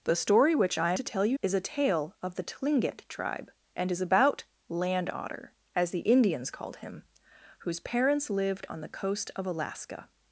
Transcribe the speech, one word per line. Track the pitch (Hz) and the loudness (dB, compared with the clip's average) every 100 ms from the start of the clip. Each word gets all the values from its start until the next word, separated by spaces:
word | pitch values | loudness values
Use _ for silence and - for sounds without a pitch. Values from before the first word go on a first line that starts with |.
The | - | 0
story | 170 - 214 302 | 0 4 6 6
which | 311 185 - | 4 2 2
I | 170 185 | 0 0
to | |
tell | 247 190 214 | -2 0 0
you | 269 | 0
is | 185 | 0
a | 190 | 0
tale | 185 - 277 165 151 _ | -2 0 2 2 -2 _
of | 185 | -8
the | 180 | -6
Tlingit | 170 - 202 285 165 - _ | -8 -4 0 2 0 -4 _
tribe | - 92 - - _ _ | -6 -6 -6 -10 _ _
and | - 185 | -6 -2
is | 180 | -2
about | 180 185 269 - - _ _ | 2 6 4 2 -12 _ _
'Land | 170 180 185 180 | -2 0 0 -2
otter,' | - - - - _ _ | -6 -8 -10 -12 _ _
as | - 175 | -2 0
the | 175 | 0
Indians | - 254 214 139 127 | 4 6 6 2 -6
called | - 98 - | -8 -10 -10
him, | 87 - _ _ _ - - - | -12 -12 _ _ _ -20 -20 -8
whose | - 170 | -6 -6
parents | - 240 262 294 - | -2 0 2 0 0
lived | 196 196 196 - | 0 0 -2 -6
on | 165 | -10
the | 156 | -8
coast | - 196 202 - | -4 -2 -2 -4
of | - 185 | -6 -4
Alaska. | 165 127 - - - - _ _ | -4 -4 -6 -12 -14 -14 _ _